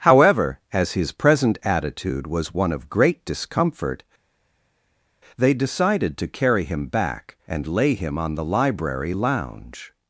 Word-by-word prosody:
However, 65 Hz, 0 st, +7 dB
as -, -, 0 dB
his -, -, -2 dB
present 140 Hz, -7 st, +3 dB
attitude 65 Hz, 0 st, -3 dB
was 85 Hz, +2 st, -5 dB
one 90 Hz, -1 st, +1 dB
of 70 Hz, -5 st, -8 dB
great -, -, +3 dB
discomfort, 145 Hz, -, -3 dB, 1.4 s
they 130 Hz, +3 st, +5 dB
decided 180 Hz, +10 st, 0 dB
to -, -, -4 dB
carry 120 Hz, -, +1 dB
him 75 Hz, -4 st, -5 dB
back -, -, -4 dB
and 75 Hz, -2 st, -5 dB
lay 130 Hz, -, +2 dB
him 80 Hz, -, -5 dB
on 80 Hz, -1 st, -4 dB
the 80 Hz, -, -5 dB
library 85 Hz, -, -1 dB
lounge. 90 Hz, -9 st, -4 dB
85 Hz, 135 wpm, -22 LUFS, -, 1.4 s, However